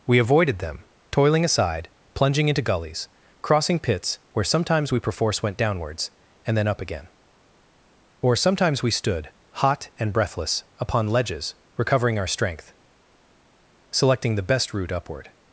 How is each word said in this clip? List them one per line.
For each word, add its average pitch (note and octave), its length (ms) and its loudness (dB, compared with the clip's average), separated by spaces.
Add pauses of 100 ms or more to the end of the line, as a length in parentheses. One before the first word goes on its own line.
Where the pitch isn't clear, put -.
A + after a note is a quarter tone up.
We B2 100 6
avoided B2 420 4
them, D#2 260 -8 (260)
toiling D3+ 340 4
aside, E2 440 -2 (260)
plunging C#3+ 340 2
into D3 140 0
gullies, E2+ 480 -4 (320)
crossing D#3 380 2
pits - 400 -2 (140)
where G#2+ 120 0
sometimes D#3+ 480 0
we B2 80 2
perforce G#2+ 420 -2
went G2+ 160 -4
downwards, F2 520 -2 (360)
and A2+ 100 0
then G#2+ 120 2
up G2+ 120 -2
again; F2 280 -10 (1120)
or B2 140 4
sometimes F3+ 480 2
we A#2 80 2
stood, E2 380 -4 (240)
hot - 440 0
and G#2+ 160 -2
breathless, F#2+ 480 -2 (180)
upon A2 300 0
ledges, G#2 460 -2 (200)
recovering A#2+ 400 2
our F#2+ 120 -2
strength, - 460 -4 (1160)
selecting B2+ 460 2
the F#2+ 120 -4
best - 240 0
route F#2 200 -4
upward. E2 380 -10 (240)